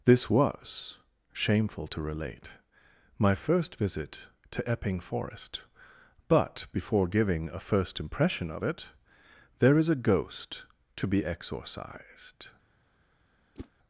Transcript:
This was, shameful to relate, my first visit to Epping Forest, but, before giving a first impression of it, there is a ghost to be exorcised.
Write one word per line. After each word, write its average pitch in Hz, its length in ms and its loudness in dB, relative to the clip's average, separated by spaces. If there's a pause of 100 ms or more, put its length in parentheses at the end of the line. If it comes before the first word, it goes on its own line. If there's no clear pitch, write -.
This 123 260 6
was, - 640 0 (340)
shameful 107 580 0
to - 120 -6
relate, 76 560 -8 (640)
my 98 160 6
first 165 400 0
visit - 540 -4 (200)
to - 180 -4
Epping 104 320 -2
Forest, - 680 -8 (600)
but, - 460 2
before 98 340 2
giving 90 420 0
a 87 100 -10
first - 400 0
impression 87 500 -2
of 85 140 -6
it, 139 300 -6 (680)
there 139 200 6
is 160 120 2
a 139 120 0
ghost - 600 -2 (320)
to - 100 -2
be 95 200 0
exorcised. - 1300 -10 (1400)